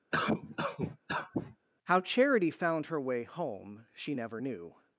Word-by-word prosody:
How 180 0 +7
Charity 220 - +5
found 165 -2 0
her 160 0 -2
way 130 -3 -1
home 110 - -8
she 150 - -5
never 115 -4 -5
knew. 85 -12 -7
145 Hz, 110 wpm, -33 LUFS, 115-175 Hz, -, How